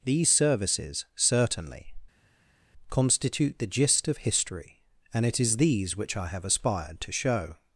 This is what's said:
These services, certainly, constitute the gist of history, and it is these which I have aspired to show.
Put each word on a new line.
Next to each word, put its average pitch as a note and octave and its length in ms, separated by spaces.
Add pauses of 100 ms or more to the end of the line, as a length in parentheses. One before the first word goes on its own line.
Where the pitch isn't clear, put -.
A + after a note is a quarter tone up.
These D3+ 280
services, G2 720 (100)
certainly, - 760 (960)
constitute C3+ 680
the G#2+ 80
gist C#3 400
of D3 100
history, - 640 (300)
and A#2 120
it A#2+ 140
is A2+ 200
these G2+ 380
which - 200
I F#2 100
have F2 180
aspired F2 560
to - 120
show. F#2+ 440 (180)